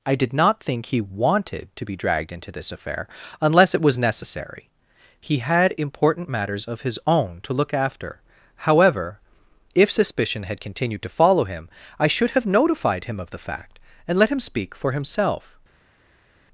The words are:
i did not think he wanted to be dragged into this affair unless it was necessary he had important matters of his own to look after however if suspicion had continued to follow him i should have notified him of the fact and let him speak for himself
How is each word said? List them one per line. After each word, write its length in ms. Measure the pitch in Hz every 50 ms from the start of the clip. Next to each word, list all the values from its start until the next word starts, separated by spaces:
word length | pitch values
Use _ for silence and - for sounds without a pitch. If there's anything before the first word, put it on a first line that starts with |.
| _
i 100 | 139 139
did 180 | 127 131 120 127
not 300 | 143 165 196 220 _ -
think 240 | 151 131 117 113
he 140 | - - 120
wanted 680 | 104 98 95 98 117 143 180 208 196 - - 80 76 - _
to 100 | - 113
be 100 | 104 98
dragged 360 | 87 - 95 82 78 78 78
into 200 | 87 85 - -
this 200 | 82 90 - -
affair 360 | - - - 80 76 78 - _ - - - - - _
unless 360 | 156 151 156 175 190 180 -
it 60 | -
was 160 | 160 147 120
necessary 720 | 123 120 113 107 - - - - - 69 - - - _ _ _ _ _ _ _ _ - _ _ _
he 180 | - - 151
had 380 | 127 113 131 165 175 180 185 -
important 540 | - 151 143 - - - 156 156 165 175 156
matters 360 | 131 110 101 101 101 101 -
of 160 | - 120 -
his 180 | - 131 113 - _
own 340 | - 170 160 120 90 85 85 -
to 100 | - 123
look 200 | 131 147 - -
after 460 | 139 135 135 - _ - 82 - _ _ _ _ _ _ _ _
however 600 | - - 156 156 160 185 190 135 98 82 87 101 _ _ _ _ _ _ _ _ _ _ _ _
if 160 | 175 202 -
suspicion 520 | - - 202 - - - 120 - - 110 98
had 180 | 90 104 -
continued 420 | - 107 - - 131 117 107 98
to 80 | - 113
follow 340 | - - 160 185 196 170 117
him 220 | 92 90 80 80 80 - - - - -
i 100 | - 151
should 240 | 156 - - 233 240
have 140 | - - -
notified 600 | 190 185 214 294 330 320 - - 123 95 92 -
him 140 | - 113 98
of 120 | 87 -
the 80 | - 90
fact 400 | - - 73 - - - - - - - - - -
and 120 | - 175 185
let 100 | 214 226
him 120 | 285 269
speak 340 | - - - 117 95 - -
for 180 | - - 135
himself 680 | 127 147 139 - - - 202 165 95 - - - _ _ _ _ _ _ _ _ _ _ _ _ _ _ _ _ _ _ _ _